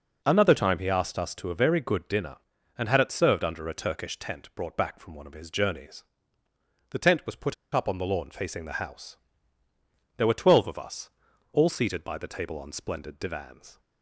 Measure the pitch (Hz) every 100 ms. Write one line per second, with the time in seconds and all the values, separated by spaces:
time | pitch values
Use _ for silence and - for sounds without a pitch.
0 | _ _ - 190 196 143 98 87 92 92
1 | 90 - 85 - 92 85 135 170 123 98
2 | - 104 80 - _ _ _ - 107 135
3 | 131 - 165 98 85 80 80 - 90 82
4 | 82 - - 78 - - 85 - 82 -
5 | - 76 71 71 80 - 101 82 69 -
6 | _ _ _ _ _ _ _ _ _ -
7 | 175 175 - - 143 - _ 135 - 92
8 | 92 95 73 - 92 - 78 - - 69
9 | - - _ _ _ _ _ _ _ _
10 | _ - 113 113 185 147 101 - - -
11 | - _ _ _ _ - 165 - 110 87
12 | - 78 87 - 82 76 71 - - 82
13 | 73 71 92 80 67 62 - _ _ _